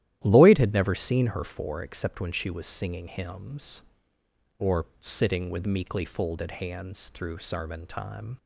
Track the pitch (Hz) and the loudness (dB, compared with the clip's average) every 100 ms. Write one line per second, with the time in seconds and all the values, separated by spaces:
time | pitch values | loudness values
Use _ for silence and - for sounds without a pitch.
0 | _ _ 104 117 185 208 110 104 95 92 | _ _ 6 10 10 10 6 2 0 0
1 | - 127 120 92 - - - 76 - - | 2 2 0 -2 -8 -8 -8 -8 -4 -2
2 | - - 90 - 98 87 - - 92 85 | -2 -2 -6 -4 -6 -4 -2 -2 -2 -8
3 | 85 - 87 95 101 143 - - - _ | -10 -8 -8 -10 -12 -6 -6 -6 -10 _
4 | _ _ _ _ _ _ 98 87 80 _ | _ _ _ _ _ _ 0 0 -2 _
5 | - - 113 90 87 87 98 98 90 101 | 0 2 2 0 -4 -4 -2 -2 -2 -4
6 | 85 - 87 82 80 - 92 90 95 101 | -4 -4 -4 -4 -8 -8 -8 -8 -8 -6
7 | - - 87 85 - 87 82 82 82 - | -6 -6 -8 -4 -4 -4 -6 -10 -10 -10
8 | 101 104 107 127 | -8 -10 -12 -12